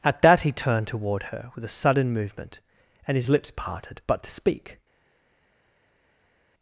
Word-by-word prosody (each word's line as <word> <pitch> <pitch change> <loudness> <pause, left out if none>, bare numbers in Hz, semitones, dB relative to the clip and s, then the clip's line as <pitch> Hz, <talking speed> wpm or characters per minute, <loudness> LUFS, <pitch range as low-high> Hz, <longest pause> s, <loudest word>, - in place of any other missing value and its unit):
At 145 -2 +1
that 170 +2 +9
he 150 - 0
turned 115 -6 -1
toward 100 -3 -5
her 120 +2 -12
with 120 - -13
a 115 - -8
sudden 135 -1 +3
movement 105 -3 -7 0.5
and 140 - -1
his 130 -1 +2
lips 150 0 +1
parted, - - -11
but - - -1
to - - -10
speak. - - 0
125 Hz, 155 wpm, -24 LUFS, 110-140 Hz, 0.5 s, that